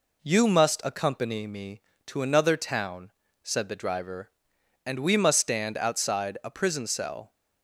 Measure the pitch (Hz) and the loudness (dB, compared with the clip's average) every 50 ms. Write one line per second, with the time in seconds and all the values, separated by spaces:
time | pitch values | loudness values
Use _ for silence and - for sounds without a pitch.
0 | _ _ _ _ _ 147 170 214 240 226 185 165 156 151 - - - 135 - - | _ _ _ _ _ 2 4 6 6 6 6 6 6 6 2 -4 -6 -6 -4 0
1 | - 147 131 - 123 113 113 107 107 107 104 101 98 98 101 - _ _ _ _ | -2 -2 0 0 -4 -4 -4 -6 -6 -8 -10 -10 -10 -10 -12 -14 _ _ _ _
2 | _ - - 143 131 131 143 151 156 165 160 156 - - 139 113 101 92 90 90 | _ -10 -6 -4 -2 4 4 4 6 4 2 0 -2 -4 -2 -2 -2 -4 -8 -12
3 | 90 98 _ _ _ _ _ _ _ - - 117 107 98 104 95 - 98 90 92 | -16 -18 _ _ _ _ _ _ _ -4 -2 -2 -2 -4 -8 -6 -4 -2 -2 -2
4 | 90 92 92 92 98 _ _ _ _ _ _ _ _ _ _ _ _ 127 135 131 | -4 -6 -10 -10 -12 _ _ _ _ _ _ _ _ _ _ _ _ -8 -6 -2
5 | 135 180 208 214 190 160 139 - - - 120 110 107 110 107 - - 117 117 - | 0 2 2 6 4 4 4 4 2 2 -2 -2 -2 -4 -4 -2 -2 -2 -2 -2
6 | - - 104 101 101 101 101 - - 117 _ - 190 190 156 147 117 107 - - | -2 -2 -2 -2 -2 -4 -6 -8 -12 -12 _ -2 -2 -2 -2 -4 -4 -6 -4 -4
7 | - - - - 110 _ _ _ _ _ _ _ | -4 -6 -8 -10 -14 _ _ _ _ _ _ _